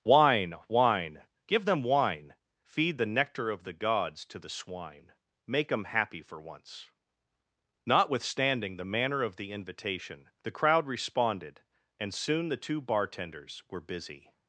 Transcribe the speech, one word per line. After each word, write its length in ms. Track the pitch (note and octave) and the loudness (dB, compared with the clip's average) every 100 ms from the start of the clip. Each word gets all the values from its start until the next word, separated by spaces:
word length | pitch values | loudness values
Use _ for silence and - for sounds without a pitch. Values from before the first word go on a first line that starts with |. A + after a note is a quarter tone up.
"Wine, 520 | A2 C#3+ D3 A#2 F2+ E2 - | 8 8 8 6 0 -8 0
wine! 560 | A2+ B2 G2+ D#2+ D2+ - _ | 4 6 4 -2 -10 -20 _
Give 200 | - G#3+ | -2 -2
them 180 | G3 E3+ | 2 0
wine, 500 | A#2+ C#3+ A#2 D#2 D2 - _ _ | 4 4 4 -2 -10 -20 _ _
feed 340 | _ - E3 C#3+ | _ -2 -2 0
the 100 | A2 | 0
nectar 440 | A#2 C#3 - A2+ | 0 -2 -2 -4
of 140 | G2+ | -4
the 100 | F#2 | -10
gods 500 | D#2+ G#2+ A2 E2+ D2+ - | -4 0 0 0 -6 -14
to 120 | F#2+ | -14
the 100 | F2 | -12
swine! 640 | - - F2+ E2 D2 - _ _ _ - | -12 -10 -12 -12 -16 -20 _ _ _ -4
Make 240 | C#3 D3+ | -2 0
'em 120 | B2 | -4
happy 380 | F#2+ A2+ G#2 E2+ | 0 -2 -2 -6
for 180 | - E2 | -14 -14
once." 500 | D#2 D2 - - - _ _ _ _ _ _ _ _ _ | -14 -16 -18 -20 -20 _ _ _ _ _ _ _ _ _
Notwithstanding 920 | - C#3+ F3+ B2+ - - C3+ B2+ G2+ F2+ | 2 4 4 0 -2 0 0 0 -4 -6
the 80 | |
manner 380 | F#2 A2 C3 C#3 | -4 -2 0 -2
of 140 | A2+ F2+ | -4 -4
the 160 | G2+ | -10
invitation, 760 | G#2 F2+ F2+ G#2 F#2 - D2 - _ | -8 -10 -8 -6 -6 -8 -16 -20 _
the 80 | A2+ | -12
crowd 340 | - D3+ E3 C#3+ | 0 4 4 2
responded, 760 | A#2+ - - A#2 G2 D#2 - _ _ _ _ | -6 -4 0 0 0 -8 -16 _ _ _ _
and 160 | G#2 | -6
soon 340 | - - D#3 E3+ | -4 -2 -2 -2
the 80 | C3+ | -6
two 240 | - D3+ | -4 -6
bartenders 840 | B2 G#2+ G2 - E2+ D#2 D2 - _ | 0 0 0 -6 -10 -10 -14 -18 _
were 120 | F2+ | -12
busy. 500 | D#2 F2 - C#2 _ _ | -8 -8 -8 -16 _ _